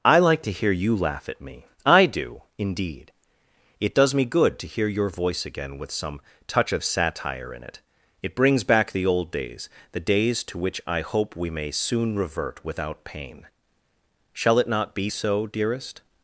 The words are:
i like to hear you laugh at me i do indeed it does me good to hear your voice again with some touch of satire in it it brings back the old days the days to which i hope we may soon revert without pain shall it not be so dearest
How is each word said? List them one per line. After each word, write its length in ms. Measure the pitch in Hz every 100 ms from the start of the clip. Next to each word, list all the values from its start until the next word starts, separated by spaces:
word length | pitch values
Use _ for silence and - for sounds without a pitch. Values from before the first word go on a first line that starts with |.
i 140 | 120 160
like 240 | 175 160
to 80 | 110
hear 200 | 95 107
you 240 | 90 101
laugh 340 | 110 82 71 -
at 120 | -
me 260 | 67 65 _ _
i 220 | 135 175 175
do 340 | 95 64 58 _ -
indeed 540 | 98 90 90 65 - _ _ _ _ _ _ _
it 140 | 101
does 220 | - 135
me 100 | 139
good 320 | 120 165 123 -
to 80 | 90
hear 200 | - 107
your 240 | 101 101
voice 340 | 87 90 87
again 320 | 80 73 69 69
with 140 | -
some 300 | - 76 73 _ _ -
touch 260 | 123 -
of 100 | 87
satire 720 | - - 82 - 71 65 64
in 100 | 62
it 180 | 60 - _ _ _ _
it 120 | -
brings 280 | - 135 135
back 300 | 104 110 107
the 120 | 95
old 260 | 92 90 82
days 380 | 73 62 60 - - -
the 80 | 90
days 440 | 82 101 113 120
to 120 | - 87
which 240 | 92 - -
i 140 | 85
hope 340 | 76 107 107
we 160 | 82 85
may 180 | 80 76
soon 480 | - - 117 117 104
revert 480 | 87 82 69 -
without 380 | 80 80 78 78
pain 440 | - 78 67 - - _ _ _ _ _ _ _ _
shall 240 | - 117 117
it 100 | 117
not 280 | 110 101
be 160 | - 101
so 360 | - 107 101 110
dearest 540 | 110 107 127 - - _ _